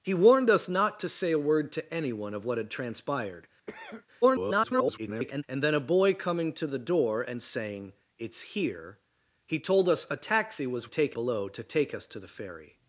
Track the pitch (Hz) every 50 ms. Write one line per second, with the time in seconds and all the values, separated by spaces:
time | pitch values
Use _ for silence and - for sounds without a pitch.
0 | _ 190 190 170 180 226 262 262 262 226 208 180 - - 180 185 208 226 - -
1 | - 175 - - 190 170 160 151 143 147 156 156 147 143 - 156 - - 160 165
2 | 156 131 117 107 104 104 104 104 101 123 120 117 110 110 - - 131 120 110 -
3 | - - 143 131 113 98 87 85 - _ _ _ _ - - - - - - 220
4 | _ _ _ _ 233 254 262 - 185 202 185 208 220 - 247 254 254 - - -
5 | 110 104 104 113 123 - 135 143 147 - 131 139 135 151 151 147 131 123 175 185
6 | 196 196 190 190 - 180 175 170 165 160 151 - 170 147 135 127 117 113 175 170
7 | 135 110 107 117 123 - 120 120 - - - 123 110 104 101 98 101 95 - _
8 | _ _ _ - 117 113 - - - - - 208 180 120 92 82 80 87 101 _
9 | _ _ _ _ _ _ _ _ _ - 160 151 - - 190 196 185 175 160 -
10 | - - 147 135 - - 214 220 214 214 - - 139 127 123 120 110 - - 160
11 | 151 139 - 120 120 123 117 104 98 98 - - 113 - - 156 143 - - 101
12 | - - - 104 95 90 - - 107 95 85 80 78 - _ _ _